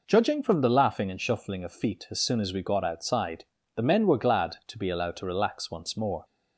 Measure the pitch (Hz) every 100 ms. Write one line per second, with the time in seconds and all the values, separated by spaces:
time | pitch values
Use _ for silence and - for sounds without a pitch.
0 | - 208 240 302 269 175 127 127 127 -
1 | 98 92 - 110 - 95 90 - 113 92
2 | - - - 120 98 95 90 101 87 82
3 | - 120 87 82 - _ _ - 120 202
4 | 208 127 123 107 85 - - 107 98 87
5 | 87 - 92 90 101 - - 82 80 -
6 | 107 82 - _ _